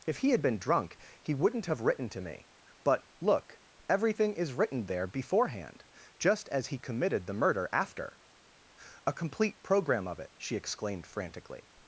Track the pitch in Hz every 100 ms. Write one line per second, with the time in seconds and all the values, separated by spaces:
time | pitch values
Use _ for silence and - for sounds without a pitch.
0 | - 143 269 240 135 107 120 160 90 -
1 | - - - 139 185 240 170 135 117 -
2 | 117 98 90 - - - - - 143 131
3 | - - 190 104 - - - - - 190
4 | 220 214 214 208 165 127 220 131 95 90
5 | 92 135 - 196 233 107 65 - - -
6 | - - 170 214 - 135 - 131 - 117
7 | 185 107 92 101 165 110 90 127 196 -
8 | - - - - - _ - - - -
9 | - - 165 - 214 - - 196 147 117
10 | 92 82 71 - - 107 - - 104 95
11 | 80 - 87 90 - 64 - -